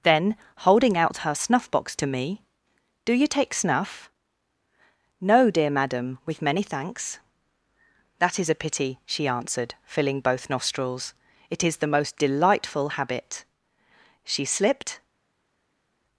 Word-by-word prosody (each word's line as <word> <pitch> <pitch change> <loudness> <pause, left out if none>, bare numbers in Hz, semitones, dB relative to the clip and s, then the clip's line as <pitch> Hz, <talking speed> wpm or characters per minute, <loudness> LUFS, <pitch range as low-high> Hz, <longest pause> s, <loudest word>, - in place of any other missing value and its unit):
Then, 170 +6 +5 0.2
holding 210 +2 +6
out 165 -1 +2
her 150 -2 -2
snuff 240 +9 +2
box - - -2
to 150 - -1
me 135 - -4 0.6
"Do 230 - +2
you 275 +5 +4
take 275 -2 0
snuff?" - - -1 1.1
"No, 225 +5 +7
dear 160 -5 +2
madam, 130 -2 -2
with 160 -1 -7
many 155 +7 +1
thanks." 135 -8 -7 1.0
"That 175 +2 +2
is 180 -4 -1
a 160 - +3
pity," 140 -4 -4
she 150 -4 -2
answered, 120 -1 -3
filling 140 -3 -1
both 130 -1 -1
nostrils. 130 -1 -3 0.4
"It 165 - -2
is 165 -2 +1
the 155 -1 -1
most 145 0 +1
delightful 145 0 +2
habit." 130 -3 -5 0.8
She 140 - -1
slipped 270 - 0
150 Hz, 130 wpm, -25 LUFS, 135-190 Hz, 1.1 s, No